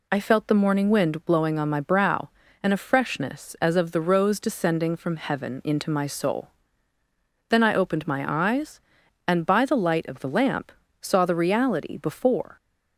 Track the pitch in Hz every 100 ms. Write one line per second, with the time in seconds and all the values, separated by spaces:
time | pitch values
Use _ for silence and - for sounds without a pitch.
0 | _ 202 - 220 - 208 196 196 202 214
1 | 165 156 - 165 160 156 151 147 139 190
2 | 190 - - _ _ _ 202 196 - 262
3 | 240 - 139 147 - - 165 175 170 170
4 | 160 190 202 208 226 - 175 165 165 165
5 | 175 156 - 143 131 131 151 147 165 147
6 | 143 - 135 - - _ _ _ _ _
7 | _ _ _ _ _ 226 220 185 180 160
8 | 151 139 147 151 190 262 302 - _ _
9 | _ _ - 175 160 196 269 277 170 165
10 | - 131 135 165 262 - - _ _ _
11 | - 190 180 170 170 214 262 165 - -
12 | 156 - 254 214 - - _ _ _